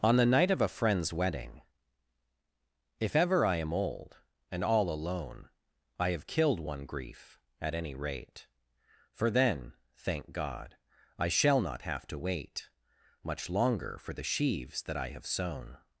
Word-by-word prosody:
On 115 +2 +7
the 125 -1 +7
Night 130 +10 +7
of 195 - +3
a - - +6
Friend's 100 -9 +1
Wedding 90 +1 -2 1.4
If 110 +5 -1
ever 175 +3 +6
I 90 - +3
am 80 -1 -2
old, 85 - -3 0.3
and 90 - -3
all 105 -4 +4
alone, 80 -2 -5 0.5
I 90 0 +2
have 85 -5 -3
killed 155 - +3
one 75 -3 -6
grief, 65 -3 -10 0.2
at 80 +1 -2
any 85 -4 -4
rate; 70 -1 -7 0.7
For 115 - +2
then, 110 - +3 0.2
thank - - -4
God, - - -6 0.4
I 85 - +2
shall 135 +11 +6
not 75 - -5
have - - -4
to 75 - -7
wait 90 -1 -4 0.5
Much - - -4
longer 110 +4 +1
for - - -8
the - - -8
sheaves 105 - 0
that - - -5
I - - -3
have - - -11
sown. 65 -9 -3
90 Hz, 160 wpm, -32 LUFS, 75-115 Hz, 1.4 s, On